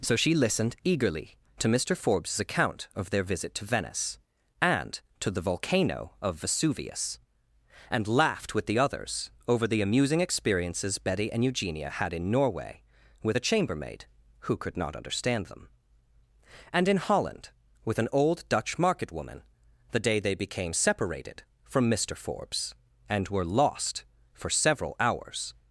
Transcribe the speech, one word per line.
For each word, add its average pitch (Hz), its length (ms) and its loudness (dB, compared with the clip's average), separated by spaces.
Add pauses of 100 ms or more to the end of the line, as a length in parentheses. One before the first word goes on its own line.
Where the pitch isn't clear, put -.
So - 140 2
she 156 180 4
listened 117 500 2
eagerly 123 540 0 (220)
to - 80 2
Mister 123 280 2
Forbes's - 440 0
account - 560 0
of 98 160 -4
their 98 120 2
visit 90 320 -2
to - 100 -6
Venice, 101 520 -4 (440)
and 113 380 0 (200)
to - 100 -2
the 95 120 -2
volcano 90 840 0
of 90 140 0
Vesuvius, - 840 -2 (720)
and 110 160 0
laughed 123 480 0
with 107 100 2
the 107 140 2
others - 500 -2 (180)
over 117 200 4
the 107 140 2
amusing 135 380 4
experiences 95 800 0
Betty 98 340 -2
and 117 120 2
Eugenia 80 480 -2
had 87 220 -2
in 87 180 -2
Norway 104 500 0 (400)
with 110 160 0
a 123 100 0
chambermaid 80 600 -2 (360)
who 110 160 0
could - 200 -6
not 80 180 -4
understand - 520 -4
them, - 200 -18 (1040)
and 180 160 2
in 202 100 4
Holland 170 520 0 (360)
with 110 140 0
an 113 140 2
old 151 340 2
Dutch - 320 -2
market 175 320 0
woman, 69 320 -10 (500)
the 120 60 0
day 107 200 2
they 98 160 0
became 90 400 -4
separated 87 680 -2 (220)
from 123 240 2
Mister - 260 0
Forbes, - 600 -8 (340)
and 101 200 0
were 98 160 0
lost 107 600 0 (300)
for - 160 -6
several 127 480 0
hours. - 560 -2 (160)